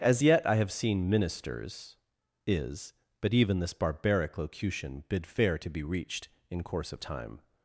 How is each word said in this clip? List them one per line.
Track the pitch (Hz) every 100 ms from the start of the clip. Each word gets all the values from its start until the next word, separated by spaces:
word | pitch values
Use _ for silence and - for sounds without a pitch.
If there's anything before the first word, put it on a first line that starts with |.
As | 123 120
yet | 147 160 -
I | 110
have | 101
seen | - 117 101 90
"ministers | 107 90 - 69 58 55 - - _ _ _ _ _ -
is," | 87 64 73 - _ _ _
but | 101
even | 120 104 95
this | 85
barbaric | - 85 78 107 98 76 -
locution | 76 - 98 - 73 67 -
bid | 95 82
fair | - 104 78
to | 87
be | 78
reached | 73 90 - - - _ _
in | 87
course | 85 85 -
of | 67
time. | - 67 57 57 _ _